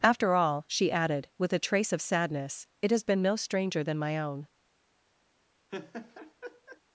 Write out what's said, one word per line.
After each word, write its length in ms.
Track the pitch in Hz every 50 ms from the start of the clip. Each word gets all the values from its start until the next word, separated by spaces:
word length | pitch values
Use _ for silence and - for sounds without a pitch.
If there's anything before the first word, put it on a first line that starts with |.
| -
After 300 | 220 240 - 226 190 180
all," 320 | 180 170 156 147 147 -
she 240 | _ - - 196 165
added 380 | - 170 165 156 147 143 - _ _
with 160 | - 185 175 -
a 60 | -
trace 340 | - - 208 196 214 - 190
of 80 | 160
sadness, 680 | - - 190 170 170 160 147 139 139 143 - - - _ _ _
"it 100 | - 202
has 120 | 233 226 -
been 180 | - 196 190
no 140 | 185 190 214
stranger 480 | 214 - - - 190 190 185 - 165 147
than 160 | 156 156 151
my 180 | 151 151 156
own. 300 | 156 151 147 143 139 147 _ _ _ _ _ _ _ _ _ _ _ _ _ _ _ _ _ _ _ _ _ _ _ _ _ 196 185 160 - - 233 226 - _ 359 320 311 _ _ 494 480 - _ _ 523 494 _ _ _